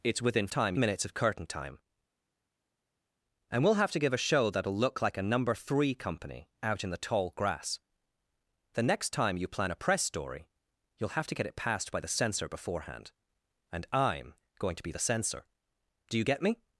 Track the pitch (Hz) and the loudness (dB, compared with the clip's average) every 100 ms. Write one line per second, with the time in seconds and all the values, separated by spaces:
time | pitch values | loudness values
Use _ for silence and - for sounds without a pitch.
0 | 120 - 120 113 101 139 107 90 113 95 | 0 0 2 2 0 0 2 2 2 0
1 | - - 113 - 82 - 69 67 _ _ | -4 0 0 0 -8 -8 -8 -12 _ _
2 | _ _ _ _ _ _ _ _ _ _ | _ _ _ _ _ _ _ _ _ _
3 | _ _ _ _ _ 117 170 214 202 165 | _ _ _ _ _ 4 4 6 2 2
4 | 143 123 - 147 110 95 98 98 127 - | 2 2 2 4 4 2 0 2 2 2
5 | 107 - 98 123 123 110 - 143 147 123 | -2 0 2 2 2 -2 0 2 2 0
6 | - 80 73 62 - _ 110 104 98 87 | -6 -6 -8 -12 -14 _ -4 -2 -2 -4
7 | - 110 90 - 101 76 - - _ _ | 0 0 0 -2 -2 -2 -6 -10 _ _
8 | _ _ _ _ _ _ _ - 120 208 | _ _ _ _ _ _ _ 0 2 2
9 | - - 110 90 90 - 95 85 - 190 | -2 0 0 0 -2 -2 -2 0 0 2
10 | - - 69 69 - _ _ _ _ _ | 0 -4 -6 -10 -14 _ _ _ _ _
11 | 107 - 156 - 101 - 117 104 - 90 | -4 -2 -4 -4 -4 -2 -2 -2 -2 -4
12 | - - 117 98 80 78 - 85 - 60 | -4 0 0 0 -4 -6 -4 -4 -6 -14
13 | - _ _ _ _ _ _ 85 - 131 | -16 _ _ _ _ _ _ -8 -2 2
14 | 131 76 62 - _ _ 98 85 85 71 | 2 0 -10 -20 _ _ -4 -4 -8 -2
15 | - 113 110 - - _ _ _ _ _ | 0 0 -2 -6 -12 _ _ _ _ _
16 | _ 113 107 139 190 233 _ | _ 0 2 2 0 -2 _